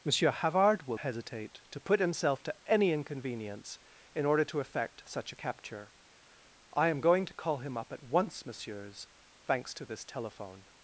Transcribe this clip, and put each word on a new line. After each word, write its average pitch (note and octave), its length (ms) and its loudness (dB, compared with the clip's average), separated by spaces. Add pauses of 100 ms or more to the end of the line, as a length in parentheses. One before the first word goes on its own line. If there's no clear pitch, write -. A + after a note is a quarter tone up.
Monsieur D3+ 280 4
Havard F#3 560 2
will A#2 120 -2
hesitate A2+ 640 -8 (100)
to - 100 -10
put G3+ 180 2
himself E3+ 440 2
to - 120 -6 (100)
any G#3 280 4
inconvenience B2 840 -6 (380)
in D3 100 0
order D3+ 200 6
to D3 160 -2
effect - 440 -6
such - 280 -8
a - 40 -16
capture! G#2+ 540 -8 (840)
I D#3 120 6
am D3+ 140 2
going F3+ 240 6
to - 80 -12
call D3+ 240 -2
him B2+ 200 -6
up A#2 140 -6
at C#3 120 -10
once, D#3+ 420 0
messieurs, G#2 640 -10 (360)
thanks B2+ 280 0
to - 120 -10
this - 200 -8
telephone!" G2+ 600 -10 (180)